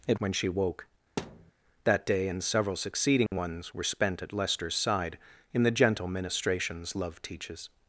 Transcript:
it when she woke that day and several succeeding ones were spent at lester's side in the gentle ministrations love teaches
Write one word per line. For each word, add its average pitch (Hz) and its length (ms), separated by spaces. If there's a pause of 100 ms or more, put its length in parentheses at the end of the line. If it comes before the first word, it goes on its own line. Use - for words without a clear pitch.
it 113 120
when 98 120
she - 160
woke 92 380 (1000)
that 104 200
day 95 240
and 92 140
several 98 340
succeeding 117 600
ones 85 380
were 87 100
spent 95 380
at 85 120
lester's 95 420
side 92 420 (360)
in 120 100
the 120 80
gentle 110 360
ministrations 90 880
love 87 280
teaches - 460 (200)